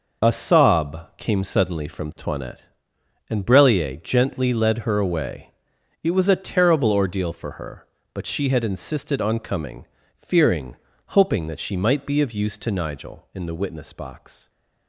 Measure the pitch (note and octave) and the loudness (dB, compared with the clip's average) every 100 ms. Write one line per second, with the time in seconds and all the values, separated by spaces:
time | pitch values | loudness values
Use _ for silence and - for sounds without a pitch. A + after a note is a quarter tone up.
0 | _ _ A2+ - - E3 C3 E2+ D2+ E2 | _ _ 2 2 4 6 6 4 0 -8
1 | E2+ _ - G2+ F#2+ A2 F2 E2 D2+ - | -16 _ -2 0 0 0 0 -2 -6 -6
2 | D2+ - - D2 B1 - _ _ _ _ | -8 -6 -6 -6 -6 -12 _ _ _ _
3 | _ _ _ A2 F#2+ C3 C#3 G2 C#2+ C#2+ | _ _ _ -4 4 6 8 4 0 -6
4 | - B2 C3 - B2+ A#2 A2 A2+ A2+ G#2 | 0 0 0 0 -2 2 2 0 0 0
5 | F#2+ E2 C2 G1+ - _ _ _ _ _ | 0 0 -4 -8 -16 _ _ _ _ _
6 | D#3+ F#3 F3+ F#3+ - - F3 D#3+ A#2+ G2+ | 0 2 2 0 0 2 4 4 2 2
7 | F#2+ F#2+ F2 - D2+ - A1+ G#1+ _ _ | 0 0 -4 -4 -10 -10 -12 -12 _ _
8 | _ - - - C#3 C3 A2 F#2+ - D3+ | _ -10 -6 -2 0 0 0 -2 -2 -4
9 | - C3 G#2 A2+ - F2 C#2 A1+ - _ | -2 -2 0 -2 -2 -4 -4 -10 -18 _
10 | _ _ _ F3 C#3 E2 B1+ - _ _ | _ _ _ 2 4 2 -4 -16 _ _
11 | _ G3+ F#3+ G2 D#2 - - F#2 G#2 C#3+ | _ 2 2 0 -2 -6 -4 0 0 0
12 | - C#3+ C#3 G#2+ G#2 - - F#2+ D#2+ C#2+ | -2 -2 0 0 -2 -2 -4 -2 -4 -6
13 | - G#1+ _ F#2+ E2+ E2 G2 D#2 - - | -12 -16 _ -8 -6 -4 -6 -6 -14 -12
14 | C#2 B1+ - - - _ _ _ | -12 -12 -20 -20 -20 _ _ _